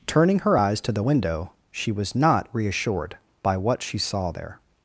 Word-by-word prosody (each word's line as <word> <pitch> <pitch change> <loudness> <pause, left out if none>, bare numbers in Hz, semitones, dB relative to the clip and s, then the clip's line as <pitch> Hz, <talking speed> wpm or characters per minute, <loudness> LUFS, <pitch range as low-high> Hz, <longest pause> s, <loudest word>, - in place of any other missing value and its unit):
Turning 175 +6 +5
her 205 +2 +4
eyes 105 +1 +2
to 120 - -3
the 105 -2 -2
window, 95 - 0 0.2
she 115 - -3
was 100 0 -4
not 155 +5 +4
reassured 105 -5 -2 0.2
by 95 -1 +1
what 120 +6 -1
she 105 - -5
saw 95 -3 -2
there. - - -13
105 Hz, 185 wpm, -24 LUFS, 95-135 Hz, 0.2 s, Turning